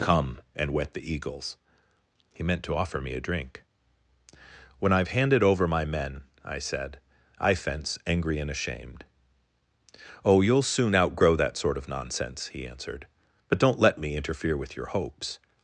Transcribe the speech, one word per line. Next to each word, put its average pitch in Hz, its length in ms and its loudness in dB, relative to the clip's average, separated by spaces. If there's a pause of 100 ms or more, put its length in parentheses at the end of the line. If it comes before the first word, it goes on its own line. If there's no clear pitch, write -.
Come 73 400 0 (140)
and 73 180 -2
wet 73 200 -2
the 78 200 -6
Eagles." 69 440 -8 (760)
He - 100 -8
meant 85 200 -2
to 78 120 -2
offer 82 240 -4
me 65 140 -6
a 64 80 -6
drink. 71 420 -6 (1160)
'"When 98 120 2
I've 92 180 2
handed 131 340 4
over 95 240 6
my 80 180 0
men," 69 380 -6 (200)
I - 140 -8
said. 69 420 -6 (400)
I 98 140 4
fence 76 540 -4
angry 80 320 0
and 73 100 -4
ashamed. 60 560 -8 (1200)
'"Oh, 98 160 8
you'll 123 220 4
soon 113 320 2
outgrow 85 400 6
that 71 200 0
sort 71 220 0
of 65 100 -8
nonsense," 65 600 -8
he 65 200 -10
answered. - 380 -12 (420)
"But 87 120 0
don't 131 200 2
let 104 200 4
me 76 160 -4
interfere 76 420 -2
with 67 180 -8
your 64 120 -8
hopes. - 520 -6 (260)